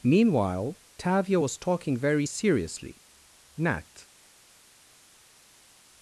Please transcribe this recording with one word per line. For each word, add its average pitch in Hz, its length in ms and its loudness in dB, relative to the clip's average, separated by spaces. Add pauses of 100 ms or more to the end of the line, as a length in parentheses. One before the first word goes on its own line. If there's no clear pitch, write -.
Meanwhile, 127 720 2 (200)
Tavia 190 420 0
was 143 200 -2
talking 165 380 -2
very 143 300 0
seriously 139 760 -4 (560)
Nat. - 520 -6 (1900)